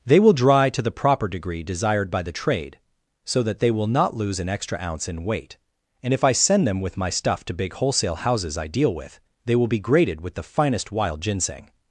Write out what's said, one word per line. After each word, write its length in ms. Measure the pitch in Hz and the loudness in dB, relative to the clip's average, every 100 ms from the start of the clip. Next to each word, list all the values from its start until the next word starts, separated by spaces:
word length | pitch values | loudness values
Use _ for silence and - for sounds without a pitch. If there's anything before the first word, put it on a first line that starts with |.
They 140 | 117 160 | 6 8
will 140 | 214 | 8
dry 360 | 147 127 139 135 | 6 6 6 4
to 120 | 123 | 0
the 100 | 110 | -4
proper 360 | - 139 135 101 | 0 0 2 -2
degree 360 | 90 85 85 | -6 -6 -6
desired 480 | 82 87 107 104 95 | -6 -2 0 0 0
by 100 | 92 | -4
the 100 | 87 | -4
trade, 460 | - - 110 69 - _ _ _ _ | -4 -2 -2 -4 -16 _ _ _ _
so 180 | - 131 | -4 -2
that 160 | 110 101 | 0 0
they 120 | 120 | 0
will 160 | 110 107 | 2 0
not 280 | 131 180 | 2 0
lose 240 | 117 104 92 | 0 -4 -2
an 100 | 90 | -4
extra 300 | 101 - - | -6 -6 -6
ounce 280 | 90 80 - | -6 -6 -8
in 180 | 82 | -8
weight, 320 | 90 101 - - _ _ _ _ | -6 -6 -8 -20 _ _ _ _
and 100 | 123 | -2
if 100 | 131 | 2
I 80 | 135 | 4
send 360 | 123 - 202 131 | 4 4 4 4
them 140 | 95 | 0
with 160 | 92 - | -2 -4
my 120 | 92 | -4
stuff 340 | - 127 92 | -2 -2 -2
to 80 | - | -4
big 200 | 87 92 | -6 -6
wholesale 420 | - 135 135 95 | -2 -2 0 -2
houses 420 | 80 120 120 85 80 | -2 -2 -2 -4 -6
I 100 | 80 | -6
deal 260 | 98 143 | 0 0
with, 260 | 80 69 - _ _ | -2 -12 -20 _ _
they 100 | 117 | 0
will 120 | 120 117 | 0 2
be 120 | 113 | -2
graded 420 | 95 151 139 80 | 2 2 2 -2
with 140 | 87 | -8
the 80 | - | -10
finest 480 | - - 147 113 - | -4 0 0 -2 -4
wild 300 | 104 98 78 | -4 -4 -4
ginseng. 500 | 107 98 - 69 - _ _ | -4 -4 -4 -8 -20 _ _